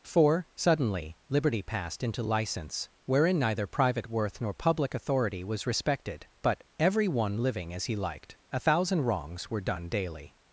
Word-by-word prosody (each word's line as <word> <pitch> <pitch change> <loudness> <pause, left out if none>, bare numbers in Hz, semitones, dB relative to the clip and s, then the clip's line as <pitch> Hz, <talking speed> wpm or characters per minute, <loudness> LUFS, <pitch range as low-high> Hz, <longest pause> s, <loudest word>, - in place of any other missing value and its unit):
For, 165 +1 +5
suddenly, 105 - +2
liberty 145 -5 +2
passed 95 -1 -5
into 115 -1 -2
license, 110 -7 -2 0.2
wherein 155 +8 +4
neither 110 -7 +1
private 125 0 +1
worth 110 -2 -2
nor 110 -3 -1
public 155 - +1
authority 115 -10 0
was 105 +2 -4
respected, - - -1 0.2
but, - - +1 0.2
every 195 +6 +4
one 110 - 0
living 115 -9 -1
as 90 +1 -3
he 115 - -2
liked, 95 -7 -6 0.2
a 130 - -1
thousand 165 +5 +3
wrongs 90 - -3
were 110 - -1
done 90 -3 -4
daily. 85 -7 -5
115 Hz, 160 wpm, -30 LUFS, 95-145 Hz, 0.2 s, For